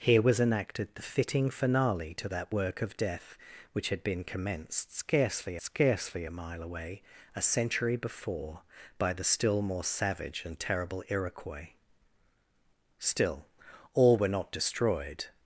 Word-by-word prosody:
Here 115 -3 +7
was 125 0 +6
enacted 115 -5 0
the - - -12
fitting 135 -1 +1
finale 125 - +1
to 100 - -5
that 90 +3 -4
work 95 -3 -1
of - - -4
death - - -4 0.4
which - - -1
had - - -3
been 90 -3 -2
commenced, 95 -3 -5
scarcely 90 - +1
scarcely 85 - +1
a 80 - -8
mile 85 -1 -9
away, 85 +3 -9 0.3
a - - -4
century 120 0 +3
before 80 -9 -7 0.4
by 90 - +2
the 95 +1 -8
still 105 -1 +4
more 95 -4 -3
savage - - -2
and 85 -1 -10
terrible 95 -1 -3
Iroquois" 95 -3 -5 1.3
Still, - - +1 0.5
all 125 -2 +9
were 105 -2 +3
not 95 -3 -2
destroyed. - - 0
95 Hz, 140 wpm, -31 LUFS, 90-115 Hz, 1.3 s, all